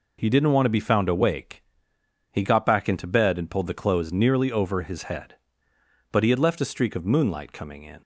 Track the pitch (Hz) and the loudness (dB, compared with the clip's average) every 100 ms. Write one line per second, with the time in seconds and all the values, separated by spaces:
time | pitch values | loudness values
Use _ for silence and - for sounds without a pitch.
0 | _ _ 110 131 151 135 127 110 - 110 | _ _ 0 2 4 4 2 0 2 2
1 | 92 87 113 73 - - _ _ _ _ | 2 2 0 0 -10 -20 _ _ _ _
2 | _ _ _ - 98 113 113 104 - 92 | _ _ _ -6 2 2 4 0 0 -4
3 | 90 113 104 87 85 98 87 87 104 90 | 0 2 2 0 -4 -4 -4 -2 0 0
4 | 80 90 120 131 131 113 92 92 82 85 | 0 0 2 2 0 -2 -2 -4 -6 -10
5 | - 76 - - _ _ _ _ _ _ | -8 -10 -10 -20 _ _ _ _ _ _
6 | _ 107 110 123 160 165 131 - 120 92 | _ 2 2 2 0 0 -8 -2 -2 -2
7 | 87 143 127 76 69 - 76 73 76 76 | 0 0 0 -4 -10 -14 -14 -14 -18 -20